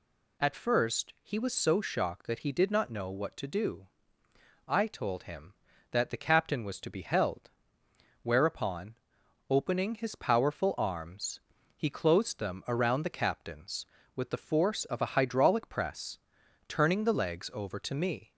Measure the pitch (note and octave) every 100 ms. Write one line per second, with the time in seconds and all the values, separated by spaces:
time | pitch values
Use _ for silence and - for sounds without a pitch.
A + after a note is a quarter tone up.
0 | _ _ _ _ C#3+ - A#3 A3 A2+ -
1 | - _ _ G#3+ A#3+ - - F#3 - -
2 | F2+ F2 - A#2 C#3+ C3+ F#3+ G#3 G#3 G#2+
3 | F#2+ F#2+ G2+ - C#3+ G3 G#3+ F2 F#2 _
4 | _ _ _ _ - _ - D3+ G#3+ -
5 | G#2+ F#2 - D#2 D#2+ _ _ _ _ A#2+
6 | B2 A2+ - D#3+ - C3 G2+ - F#2+ F#2
7 | - - B2+ - - _ _ _ _ _
8 | _ _ A#2 A#2+ D#3+ - G#2+ F2 G2 -
9 | _ _ _ _ _ C3+ - F#3 G3 A#3
10 | A3+ - - A#2+ C#3 - F#3+ - G#2 E2+
11 | E2 G2 - - _ _ _ _ D3 -
12 | D#3+ F3 A3+ - G2+ F#2 - A#2+ A#2+ C3
13 | D#3+ - G#2+ E2+ - D#2 - - - _
14 | _ - B2+ C3 - D#3 F#3+ - - A#2+
15 | - - C3 B2+ C#3 A3+ - - D#2+ -
16 | - - _ _ _ _ _ - D#3 G3
17 | A3 G3 F#2 F2 - - G2+ G#2 - C#3
18 | F#3 - -